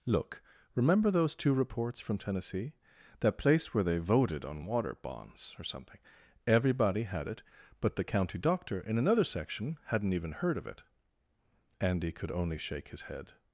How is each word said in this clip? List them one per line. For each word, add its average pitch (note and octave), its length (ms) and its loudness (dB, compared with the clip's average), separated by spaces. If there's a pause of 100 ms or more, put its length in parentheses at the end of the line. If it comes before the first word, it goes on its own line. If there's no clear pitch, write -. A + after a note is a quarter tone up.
Look, - 380 0 (320)
remember F#3+ 360 4
those E3 240 2
two C#3 180 2
reports A#2+ 460 -2
from G#2 180 -2
Tennessee? G2 580 -4 (440)
That A2 180 2
place D#3 360 2
where G#2+ 100 2
they E2+ 160 2
voted F2 440 2
on D2+ 220 -8
water G#2 300 -2
bonds - 640 -12
or - 60 -14
something, - 340 -12 (480)
everybody A#2 560 4
had F#2 260 -4
it. - 140 -8 (380)
But - 160 0
the F2+ 80 -2
county F#2+ 340 0
doctor D3 420 0
in A2 180 -2
another F#3+ 260 4
section A2 600 -4
hadn't G#2 280 0
even E2+ 200 -2
heard E3+ 240 -2
of C2 100 -8
it." G#1 160 -12 (960)
Andy F2 320 0
could - 180 -8
only E2+ 280 -2
shake D2 300 -8
his - 140 -12
head. - 320 -12 (200)